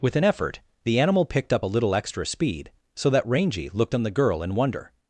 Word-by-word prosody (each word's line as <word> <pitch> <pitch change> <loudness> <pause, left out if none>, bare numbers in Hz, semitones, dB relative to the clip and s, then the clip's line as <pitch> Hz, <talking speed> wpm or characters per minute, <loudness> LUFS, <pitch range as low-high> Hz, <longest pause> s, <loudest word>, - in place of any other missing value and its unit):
With 130 +1 0
an 150 - +4
effort 205 -1 +1 0.2
the 115 +1 +2
animal 180 +5 +4
picked 135 -4 -3
up 115 -5 +2
a - - -1
little 115 +4 +1
extra - - -3
speed, - - -3 0.2
so 140 - +1
that 135 -3 +2
Rangy 175 +8 0
looked 115 +6 -1
on 120 -2 +1
the 110 - -1
girl 130 - +1
in 90 +3 -5
wonder. 125 - -2
125 Hz, 235 wpm, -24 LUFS, 115-145 Hz, 0.2 s, an